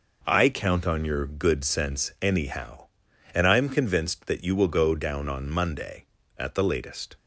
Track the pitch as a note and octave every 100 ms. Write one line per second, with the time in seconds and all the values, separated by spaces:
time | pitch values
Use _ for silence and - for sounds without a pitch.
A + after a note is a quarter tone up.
0 | _ _ - G2 C3 - G2 F2+ E2+ D#2+
1 | D#2 D2 C#2+ D2 E2+ D2 C#2+ - C#2+ C#2
2 | - - G2 F#2 C#2 - A1 - - _
3 | _ _ - F2 F2+ A2 C#3 C3+ A#2+ F2
4 | D#2+ - - D#2 F2 F#2+ F#2 E2+ D#2+ D#2+
5 | D#2+ C#2+ C#2+ C#2 C#2 E2 F2 C#2+ - -
6 | _ _ _ - C2+ - F#2+ C2 - -
7 | - -